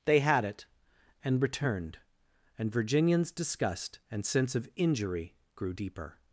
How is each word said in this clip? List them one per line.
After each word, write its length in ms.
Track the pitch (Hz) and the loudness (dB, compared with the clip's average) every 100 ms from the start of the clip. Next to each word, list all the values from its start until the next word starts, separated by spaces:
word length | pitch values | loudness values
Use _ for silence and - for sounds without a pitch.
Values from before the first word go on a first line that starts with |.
They 140 | - 151 | 4 4
had 260 | 143 139 | 6 2
it, 200 | 104 - - _ _ _ _ _ | 2 -6 -18 _ _ _ _ _
and 180 | 135 131 | 0 2
returned, 580 | 135 - 143 98 82 - _ _ _ _ _ - | 2 0 -2 -2 -6 -12 _ _ _ _ _ -6
and 140 | 113 | -2
Virginian's 600 | 113 110 143 165 170 170 | 0 2 2 4 2 0
disgust 680 | - 165 - 113 87 - - _ | -4 -6 -2 -2 -2 -10 -14 _
and 160 | 110 | -6
sense 300 | - 139 127 | 0 0 2
of 140 | 127 - | -2 -4
injury 600 | - 165 131 101 87 82 _ _ | -2 0 0 -2 -4 -6 _ _
grew 180 | - 95 | -8 -6
deeper. 480 | 92 98 - 78 - _ | -4 -8 -8 -12 -14 _